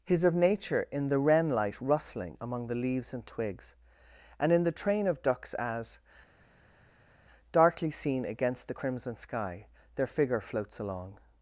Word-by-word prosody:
His 180 -1 +3
of 175 - +6
nature 180 +4 +2
in 140 0 -2
the 140 0 +2
"wren 155 +2 +5
light 105 -1 0
rustling 130 - 0
among 120 0 -6
the 120 - -3
leaves 130 +1 -2
and 125 -3 -7
twigs," 90 - -7 0.6
and 150 +3 +3
in 170 0 +6
the 170 - +2
train 205 +4 0
of 175 -8 0
ducks 130 -2 0
as, 115 -1 -4 1.5
Darkly 165 -1 +6
seen 135 -4 -1
against 125 +1 -2
the - - -5
crimson 125 -3 -5
sky, 105 -4 -5 0.3
Their 135 - 0
figure 130 -4 +1
floats 105 +1 -6
along. 95 -1 -8
130 Hz, 160 wpm, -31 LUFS, 115-155 Hz, 1.5 s, of